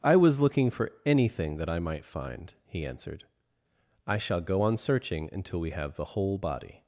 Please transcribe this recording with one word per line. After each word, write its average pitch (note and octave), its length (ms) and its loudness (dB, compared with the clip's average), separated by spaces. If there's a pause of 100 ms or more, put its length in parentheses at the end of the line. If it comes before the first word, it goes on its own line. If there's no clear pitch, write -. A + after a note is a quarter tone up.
"I D#3+ 120 6
was E3 240 6
looking C#3 320 4
for - 220 -6 (120)
anything A2+ 520 2
that D#2+ 120 -4
I E2 80 0
might D#2+ 260 -4
find," C#2 520 -10 (100)
he D#2 220 -6
answered. G#2 380 -10 (840)
"I G#2 100 0
shall F2+ 240 0
go F#2+ 220 0
on A2 160 2
searching F2+ 560 -2
until F#2 260 -6
we E2 120 -2
have D2 260 -6
the - 180 -8
whole G2 220 0
body. D#2 400 -8 (100)